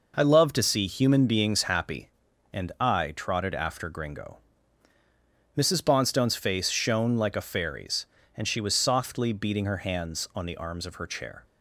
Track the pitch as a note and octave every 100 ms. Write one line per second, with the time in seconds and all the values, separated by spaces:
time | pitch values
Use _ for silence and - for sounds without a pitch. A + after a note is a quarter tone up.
0 | _ - D3 D#3 D#3+ C3+ - A2 F#2+ -
1 | C3+ C#3 B2+ A2 G#2+ G2+ - F2 - C#2
2 | - _ _ _ _ G#2 F2+ - B2 F#2+
3 | D2+ D#2 - F#2 F#2+ D2+ D#2+ - E2+ D#2+
4 | D2+ C#2+ G1+ G1+ _ _ _ _ _ _
5 | _ _ _ _ _ - C#3 A#2 - C3+
6 | B2+ C3+ A#2+ - G#2 F#2 - - - A2
7 | A#2 A#2 G#2+ G2 - G2+ E2+ C2 G1+ -
8 | - _ _ - G#2+ A#2+ G#2 - - B2+
9 | B2 - A#2+ G2+ G#2+ G#2 G2+ F#2+ G2 F2+
10 | E2 D#2+ - - F2 E2 E2+ F2 F2+ -
11 | F2 - A#1 - _ _